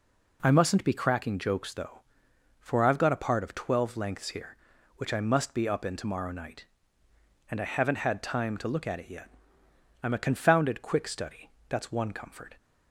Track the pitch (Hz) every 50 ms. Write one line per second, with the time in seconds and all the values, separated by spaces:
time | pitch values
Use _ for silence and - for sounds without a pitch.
0 | _ _ _ _ _ _ _ _ - 135 135 160 170 - - 185 - 147 120 -
1 | - 131 123 117 - 113 104 92 - 104 98 95 - - - - 85 - - -
2 | _ _ _ _ _ _ _ _ _ _ _ _ _ - - 117 117 123 139 139
3 | 165 156 143 - - - 123 110 95 - - - - - 127 120 123 110 113 113
4 | 104 101 98 - - - - 92 - - - _ _ _ _ _ _ _ _ -
5 | - - 120 107 104 110 127 139 135 - _ 120 113 110 104 101 - 98 92 90
6 | - 107 95 92 92 90 90 87 82 78 - - - _ _ _ _ _ _ _
7 | _ _ _ _ _ _ _ _ _ - - 107 101 - - - 127 135 143 -
8 | - 131 107 - - - - 123 117 113 107 98 - 113 135 160 - - 90 85
9 | 82 - 90 - - - - - _ _ _ _ _ _ _ _ _ _ _ _
10 | - 120 120 120 - 143 127 - - 165 165 165 156 - 110 - - - - 151
11 | - - - - 92 82 - - - _ _ _ _ _ 127 113 - - 113 117
12 | 113 107 98 - - - - - - - - _ _ _ _ _ _ _